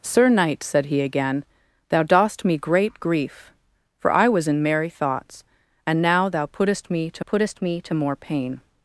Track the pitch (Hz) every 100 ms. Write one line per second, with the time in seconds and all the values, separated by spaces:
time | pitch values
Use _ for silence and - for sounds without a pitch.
0 | - - 254 220 165 143 - 151 143 143
1 | 139 139 135 139 - _ _ _ _ 165
2 | 160 180 208 - 190 156 - 175 214 -
3 | 170 165 135 - - _ _ _ _ _
4 | - 170 233 202 156 147 151 156 165 -
5 | 143 131 - - _ _ _ _ - 160
6 | 170 180 190 170 147 - 196 202 - 170
7 | 160 - - 208 208 - 180 170 - 160
8 | 143 139 - 147 127 131 _ _